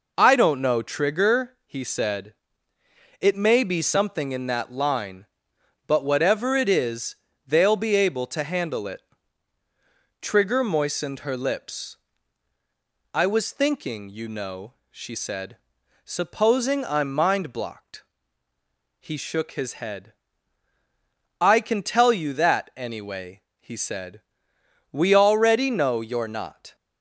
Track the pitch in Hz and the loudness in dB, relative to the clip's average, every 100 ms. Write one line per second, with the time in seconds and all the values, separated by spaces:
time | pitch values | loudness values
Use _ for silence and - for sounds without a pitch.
0 | _ - 226 269 185 135 131 120 107 - | _ 4 6 8 4 4 0 0 -2 -2
1 | 147 156 202 247 247 _ _ 139 123 - | -2 2 2 2 -2 _ _ -10 -6 -2
2 | 110 101 101 _ _ _ _ _ _ _ | -2 -2 -8 _ _ _ _ _ _ _
3 | _ _ 196 196 208 240 208 175 151 196 | _ _ 0 2 2 4 2 -2 0 0
4 | 202 - 139 131 127 120 - 127 143 131 | 0 -4 -4 -4 -4 -4 -4 -4 -2 -2
5 | 101 92 101 _ _ _ _ _ - 151 | -6 -14 -20 _ _ _ _ _ 0 0
6 | 139 143 170 208 247 262 220 180 120 117 | 2 2 4 2 2 0 2 2 0 -6
7 | - - _ _ _ 156 196 214 220 202 | -10 -14 _ _ _ 4 4 2 0 2
8 | 196 131 127 160 143 180 170 123 101 92 | 0 -2 -6 -6 -4 -4 -4 -4 -6 -10
9 | _ _ _ _ _ _ _ _ _ _ | _ _ _ _ _ _ _ _ _ _
10 | _ _ - 208 196 254 247 160 147 - | _ _ 0 0 2 0 0 0 -2 -4
11 | 143 135 147 127 131 110 - - - - | -8 -8 -8 -4 -4 -6 -8 -14 -14 -18
12 | _ _ _ _ _ _ _ _ _ _ | _ _ _ _ _ _ _ _ _ _
13 | _ - 185 220 - - 285 294 - 110 | _ 0 2 0 -2 -2 0 0 -6 -8
14 | 101 104 113 107 98 92 107 _ _ - | -10 -10 -8 -6 -8 -10 -14 _ _ -16
15 | - 113 - 98 95 - _ _ _ _ | -12 -10 -8 -8 -8 -14 _ _ _ _
16 | - - 175 - 220 254 240 277 262 151 | -10 -6 -6 2 4 4 0 -2 -2 -2
17 | 139 139 175 196 156 117 92 - _ - | -2 0 0 0 -4 -8 -8 -10 _ -20
18 | _ _ _ _ _ _ _ _ _ _ | _ _ _ _ _ _ _ _ _ _
19 | - 151 - 165 160 - 127 - 113 101 | -10 -8 -4 -4 -4 -6 -8 -8 -10 -10
20 | 101 _ _ _ _ _ _ _ _ _ | -14 _ _ _ _ _ _ _ _ _
21 | _ _ _ _ 180 226 - 214 - 233 | _ _ _ _ 4 4 2 -4 0 2
22 | 247 214 151 135 165 120 - - 120 113 | 4 2 -2 0 2 2 -4 -10 -8 -8
23 | 101 95 90 98 _ _ - 113 - 101 | -8 -8 -10 -16 _ _ -14 -10 -8 -8
24 | 92 101 _ _ _ _ _ _ _ 135 | -10 -16 _ _ _ _ _ _ _ 0
25 | 190 196 202 214 226 226 269 220 139 117 | 6 6 6 4 4 4 2 0 0 0
26 | 113 120 110 110 85 _ - _ _ _ | -2 -4 -4 -6 -8 _ -20 _ _ _